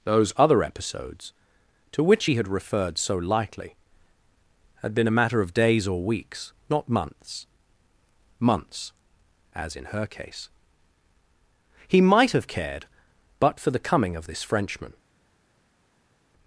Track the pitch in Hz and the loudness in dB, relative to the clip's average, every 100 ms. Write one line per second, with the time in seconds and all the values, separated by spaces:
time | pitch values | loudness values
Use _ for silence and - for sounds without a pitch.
0 | - 110 104 - 151 120 78 - - - | 2 2 2 4 4 4 2 -6 -12 -10
1 | 65 - - _ _ _ _ _ _ - | -12 -14 -20 _ _ _ _ _ _ 0
2 | 165 220 - 120 98 95 - 107 92 80 | 4 4 4 0 0 -4 -2 -2 -2 -4
3 | - 95 87 110 110 - 92 _ _ _ | -4 -2 0 -2 -2 -10 -16 _ _ _
4 | _ _ _ _ _ _ _ _ 113 110 | _ _ _ _ _ _ _ _ -4 0
5 | 113 110 113 120 90 113 113 113 98 90 | 2 2 2 0 0 2 4 4 0 -4
6 | 90 107 - - - _ _ 151 - 110 | -2 -4 -6 -18 -18 _ _ -4 0 -2
7 | 73 - - - - _ _ _ _ _ | -2 -12 -18 -18 -18 _ _ _ _ _
8 | _ _ _ _ 117 98 - - - _ | _ _ _ _ 0 0 -4 -14 -14 _
9 | _ _ _ _ _ - 80 69 65 107 | _ _ _ _ _ -10 -10 -10 -8 -6
10 | 107 - - - - _ _ _ _ _ | -6 -10 -16 -16 -20 _ _ _ _ _
11 | _ _ _ _ _ _ _ _ - 185 | _ _ _ _ _ _ _ _ 2 6
12 | 185 208 180 135 - - 76 69 - _ | 8 6 4 2 -2 -8 -6 -8 -14 _
13 | _ _ _ _ 143 - - 123 - 165 | _ _ _ _ 0 2 -4 -2 0 0
14 | 95 85 78 80 - 107 98 - 60 - | 0 -4 -10 -12 -2 -2 -2 -8 -14 -16
15 | _ _ _ _ _ _ _ _ _ _ | _ _ _ _ _ _ _ _ _ _
16 | _ _ _ _ | _ _ _ _